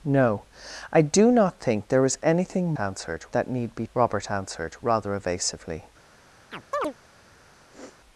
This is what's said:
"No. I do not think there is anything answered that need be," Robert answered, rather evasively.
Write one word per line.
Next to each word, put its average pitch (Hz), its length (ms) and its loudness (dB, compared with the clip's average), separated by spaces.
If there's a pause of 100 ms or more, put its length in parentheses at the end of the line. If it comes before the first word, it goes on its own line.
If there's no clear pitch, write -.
"No. 135 420 2 (460)
I 165 120 6
do 196 260 6
not 226 300 4
think 107 300 -2
there 131 140 4
is 131 200 0
anything 175 540 0
answered 92 540 -6
that - 180 0
need 120 240 -4
be," 113 200 -6
Robert 113 340 0
answered, 95 540 -6
rather 104 320 0
evasively. 87 760 -6 (2250)